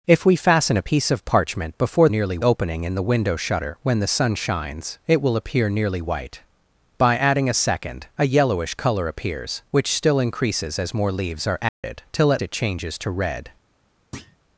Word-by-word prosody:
If 170 0 +6
we 185 -1 +7
fasten 165 - +4
a 95 - -1
piece 145 - +1
of - - -2
parchment 80 +1 0
before 160 +6 +5
nearly 100 - -1
opening 85 -9 +1
in 90 +2 -4
the 95 +1 -3
window 110 -8 +1
shutter 75 -2 -4
when 125 -5 +1
the 100 - -1
sun 120 -4 +2
shines, 80 -4 -5
it 160 -3 +3
will 130 -4 +1
appear 110 -1 -1
nearly 100 -4 -2
white; 75 -7 -7 0.6
by 120 -2 +5
adding 140 0 +2
a 120 - 0
second, 65 - -1
a 145 - +3
yellowish 130 - +2
colour - - -1
appears, - - -6
which 140 -2 +2
still 150 -3 +3
increases 110 -9 -2
as 90 -2 -4
more 105 -3 -1
leaves 90 -5 -5
are - - -1
added, - - -6
till 145 -3 +4
at - - -3
it - - -6
changes 85 - -4
to - - -5
red. - - -5
110 Hz, 185 wpm, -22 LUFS, 85-135 Hz, 0.6 s, we